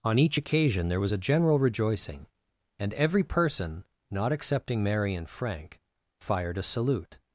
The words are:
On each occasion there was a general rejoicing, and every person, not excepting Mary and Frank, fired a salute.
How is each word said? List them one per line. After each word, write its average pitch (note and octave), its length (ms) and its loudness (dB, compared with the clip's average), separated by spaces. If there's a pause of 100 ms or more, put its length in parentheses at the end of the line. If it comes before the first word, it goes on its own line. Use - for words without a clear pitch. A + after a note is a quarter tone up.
On A2+ 140 2
each D3+ 220 4
occasion C3+ 500 0
there F2+ 140 2
was G2 120 0
a G#2 80 0
general D3+ 400 2
rejoicing, G#2+ 680 -2 (520)
and G#2 160 -2
every F3 300 2
person, F#2 640 -2 (240)
not G2+ 200 0
excepting B2+ 540 -2
Mary G2+ 300 2
and E2 140 -6
Frank, E2+ 520 -8 (400)
fired F2+ 380 -2
a F#2+ 40 -4
salute. A#2+ 560 -2 (160)